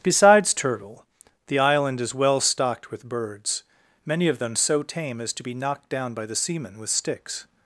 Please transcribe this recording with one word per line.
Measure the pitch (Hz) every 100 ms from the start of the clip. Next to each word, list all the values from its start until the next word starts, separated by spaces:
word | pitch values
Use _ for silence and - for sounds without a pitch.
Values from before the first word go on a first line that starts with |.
Besides | 185 170 202 214 -
turtle, | - 135 107 101 117 _ _ _ _
the | - 139
island | 139 147 139 123
is | 117
well | 131 135 139
stocked | - - 131 113 -
with | 110 120
birds, | 120 110 104 104 - _ _ _ _
many | - 160 175
of | 127
them | 117
so | 113 - 151
tame | 147 170 151 117
as | 117
to | -
be | 123
knocked | 123 139 143 _
down | 135 127
by | 117
the | 110
seamen | 110 - 165 107 104
with | 107
sticks. | - - 139 - - - _